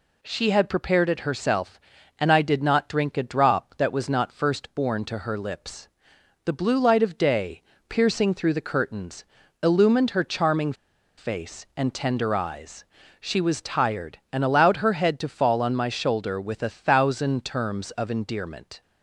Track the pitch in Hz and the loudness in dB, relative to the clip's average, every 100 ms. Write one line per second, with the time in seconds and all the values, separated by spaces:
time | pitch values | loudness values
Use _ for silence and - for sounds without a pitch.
0 | _ _ - - 226 202 196 180 - 180 | _ _ -14 -2 2 2 2 -2 0 2
1 | 175 160 147 131 - 101 92 - _ - | 2 -2 -4 -4 0 0 -2 -14 _ -20
2 | _ _ 151 156 151 139 143 147 - 151 | _ _ 4 4 4 0 2 0 0 -2
3 | 147 - 127 135 135 98 _ - 139 139 | -2 -4 -4 2 4 4 _ -2 -2 -2
4 | 131 139 117 - 147 135 - - 131 107 | -2 -2 -2 -2 -2 -2 -6 -4 -2 -2
5 | 107 113 101 107 101 87 - - - _ | -4 -8 -6 -6 -6 -10 -12 -18 -20 _
6 | _ _ _ _ - 143 190 262 247 226 | _ _ _ _ -6 -2 0 2 4 4
7 | 220 165 156 117 92 82 _ _ _ - | 2 2 0 0 -2 -12 _ _ _ 2
8 | 226 - 202 185 165 151 - 143 120 104 | 2 2 -2 0 0 -2 -4 -4 -4 -6
9 | 87 - - _ _ _ 165 180 208 247 | -10 -14 -20 _ _ _ 2 6 6 6
10 | 254 190 165 - 165 156 151 135 _ _ | 2 -2 -4 0 0 2 -2 -6 _ _
11 | _ _ - 98 82 - - - 131 - | _ _ -8 -6 -8 -16 -16 -4 -4 -2
12 | 131 123 113 104 87 73 80 - _ _ | -4 -2 0 -2 -4 -8 -16 -20 _ _
13 | - _ - 196 170 151 - - 120 104 | -20 _ -4 -2 0 -2 -4 -2 -2 -2
14 | 82 - _ 131 131 143 170 180 220 170 | -10 -16 _ -2 2 6 6 4 -2 0
15 | 175 147 151 - 127 117 120 127 120 - | -2 -2 -8 0 2 2 0 0 -2 -2
16 | 139 113 101 95 98 107 113 - - 135 | -2 0 -2 -6 -6 -6 -6 -4 2 4
17 | 139 127 143 131 - 131 110 101 95 - | 4 0 -2 -2 -4 -6 -4 -6 -8 -8
18 | 110 113 104 110 87 69 - - _ _ | -4 -4 -4 -6 -8 -12 -18 -20 _ _